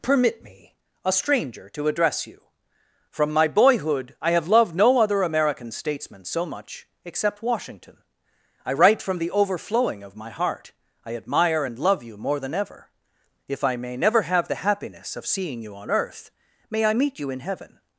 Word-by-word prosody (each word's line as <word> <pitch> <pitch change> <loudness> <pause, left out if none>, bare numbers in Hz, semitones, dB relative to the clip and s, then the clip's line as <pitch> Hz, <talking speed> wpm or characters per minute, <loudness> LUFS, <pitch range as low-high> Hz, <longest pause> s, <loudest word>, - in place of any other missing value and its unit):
"Permit 275 - +2
me, - - -22 0.3
a 185 - +3
stranger, 185 - 0
to 150 +8 -4
address 160 -1 +1
you. - - -20 0.7
From 150 0 0
my 155 +1 +4
boyhood 155 - +3
I 170 - +1
have 170 -2 +2
loved 220 -3 +5
no 225 +9 +6
other 205 -4 +3
American 155 -8 0
statesman 125 -8 -6
so 165 - -2
much 175 - -10 0.2
except 205 +4 -2
Washington. 240 0 -5 0.7
I - - -1
write 215 - +6
from 185 -2 -3
the 170 +1 -2
overflowing 205 - 0
of 100 0 -15
my 110 +1 -11
heart. - - -4 0.3
I 115 0 -6
admire 155 +6 +1
and 120 -3 -6
love 185 +3 +2
you 115 -3 -13
more 145 +7 -2
than 135 +3 -6
ever. 200 +2 -5 0.6
If 140 0 -5
I 130 -2 +2
may 125 0 -7
never 220 - +4
have 175 0 +1
the - - -4
happiness 205 +2 -3
of - - -9
seeing 165 - -2
you 105 -2 -11
on 100 - -12
earth, - - -2 0.4
may 220 0 +1
I 215 - +3
meet 265 - 0
you 140 -2 -4
in 130 0 -6
heaven." 190 +6 -8
165 Hz, 185 wpm, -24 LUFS, 135-205 Hz, 0.7 s, no